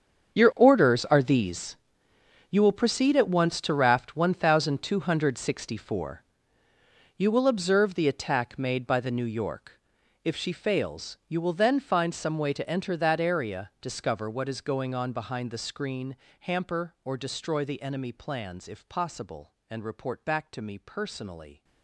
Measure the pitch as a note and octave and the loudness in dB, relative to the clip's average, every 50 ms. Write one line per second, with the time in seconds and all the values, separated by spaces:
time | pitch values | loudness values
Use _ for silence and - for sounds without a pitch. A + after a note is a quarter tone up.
0 | _ _ _ _ _ _ _ F#3+ A3+ A#3 - - A#3 C4 C#4 A3 D3+ B2+ A#2+ A#2+ | _ _ _ _ _ _ _ 6 6 6 8 8 8 8 10 8 6 6 6 2
1 | - - D3+ C#3+ C3 B2+ C#3+ B2 G#2 F2+ E2+ - - - - _ _ _ _ _ | 4 4 4 4 6 4 2 2 2 0 -4 -8 -12 -14 -16 _ _ _ _ _
2 | _ _ _ _ _ _ _ _ _ _ - G3+ G#3 G3+ G3 - A#3+ A3+ - - | _ _ _ _ _ _ _ _ _ _ 2 4 4 4 4 2 0 0 2 2
3 | C4 C#4 C#4+ C#4+ A3+ F3+ F3+ F3 E3+ E3+ - - - - D#3 C#3+ C3+ B2 B2 B2 | 2 4 4 4 4 4 4 2 2 2 0 -4 -4 -2 2 4 6 6 6 4
4 | - - - D3+ E3+ F3+ F3+ - - D#3+ D#3 D#3 C#3+ D#3 C#3+ C3+ - - G3+ G3 | 2 -8 -2 0 0 0 2 2 4 4 4 4 2 0 -4 -4 -4 -4 -4 -2
5 | - F3+ E3 D#3 D3+ C#3+ B2 - - - C3 - - - A#2 G#2 - - A2+ F#2+ | 0 0 0 2 2 0 -2 -2 -6 -6 -6 -6 -8 -10 -10 -10 -6 -6 -4 -4
6 | D#2+ C#2 D2+ - _ _ _ _ _ _ _ _ _ _ _ _ _ _ _ _ | -4 -6 -10 -14 _ _ _ _ _ _ _ _ _ _ _ _ _ _ _ _
7 | _ _ _ _ F#3 G#3+ G#3+ B3 B3+ C4+ B3 G3 E3+ F3+ F#3+ G3 G#3 G3+ F3 - | _ _ _ _ 0 2 2 4 2 2 2 0 0 2 4 4 4 2 0 0
8 | D#3+ C#3+ - - - - C#3+ B2+ A#2+ _ - - C3 B2+ B2+ B2+ B2 - C3 B2+ | 0 0 0 -2 -4 0 0 0 0 _ -6 -4 -2 -2 -2 -2 -2 0 -2 0
9 | A#2 C3 B2 A#2+ B2 A#2 G#2+ A2+ G#2 E2+ C#2 - _ - _ _ _ _ _ _ | 0 -2 -2 -2 -2 -2 -2 -2 -4 -4 -4 -8 _ -20 _ _ _ _ _ _
10 | _ _ _ _ _ E3 D#3 - - F#3 E3+ - - G#3+ G3+ D#3 G#2+ D#2+ D2 F2+ | _ _ _ _ _ -6 -6 -4 -6 -6 -8 -4 -2 -2 0 0 -2 -4 -8 -12
11 | - - - _ _ _ D#3 E3 E3 F3 E3+ E3+ G#3+ A#3+ C#4 C#4 - - F#3+ F3 | -14 -16 -16 _ _ _ -6 -4 -2 -2 0 2 2 2 2 0 0 0 0 0
12 | E3+ E3+ E3+ - - D#3+ D#3+ D#3 D3+ C#3+ C#3+ - - - D#3+ F#3+ - - F3+ D#3 | 0 -2 -4 -6 -6 -6 -4 -2 -2 -2 -2 -4 -4 -4 -4 -4 -4 -4 -4 0
13 | E3 D#3+ D#3+ D#3+ E3 E3+ F3+ E3 B2 G#2+ F#2+ F#2 G2+ - _ _ - C3 - - | 0 0 0 0 0 -2 -2 -2 -4 -4 -6 -8 -10 -12 _ _ -12 -12 -10 -4
14 | - C3+ A#2 - G#2+ A2 A2 B2+ C3 C3+ C3+ A#2+ _ - C3+ C3+ C3 B2+ B2+ B2+ | -4 -4 -4 -2 -6 -8 -6 -6 -6 -6 -6 -6 _ -4 -4 -2 -2 -4 -4 -4
15 | B2 B2+ A#2 A#2+ G#2+ G2+ C3 B2 B2 A#2 A2+ A2+ - - - - C#3+ C3+ C3 B2+ | -4 -4 -6 -8 -8 -8 -8 -8 -6 -8 -8 -8 -10 -10 -8 -8 -6 -6 -6 -8
16 | B2+ C3+ C3 _ _ _ _ _ _ - F3+ F3+ F3+ - F3 E3 F3 E3 _ _ | -8 -10 -12 _ _ _ _ _ _ -4 -4 -4 -4 -4 -6 -6 -6 -8 _ _
17 | _ C3 C3+ B2+ C3+ C3 - - - - D#3 D3 C#3+ C3 C#3+ - - C3+ C#3 C3+ | _ -8 -8 -6 -6 -10 -10 -8 -6 -2 -2 -2 -2 -4 -6 -8 -6 -8 -6 -6
18 | C3 B2 A#2 _ - - C#3+ B2 G#2+ F#2 F2 F#2 - E2+ G#2 - _ _ - F3+ | -6 -8 -10 _ -10 -8 -8 -6 -8 -8 -10 -12 -12 -14 -16 -16 _ _ -6 -6
19 | F3 E3 - - A2 F2+ D#2+ D2+ D2+ _ _ _ _ _ A2+ A2+ G#2 A2 G#2+ - | -6 -6 -6 -12 -12 -12 -12 -16 -16 _ _ _ _ _ -12 -8 -8 -10 -12 -8
20 | - C3+ A#2 _ _ - D#3 D#3 - _ - - G#2+ G#2+ G2+ G2 _ - - G3+ | -8 -8 -8 _ _ -4 -4 -4 -6 _ -12 -12 -10 -10 -12 -14 _ -12 -10 -8
21 | G#3 - - - A2+ G2 F2 D#2+ D#2 D2 D2 _ _ _ _ _ | -8 -8 -10 -12 -12 -12 -12 -14 -16 -18 -20 _ _ _ _ _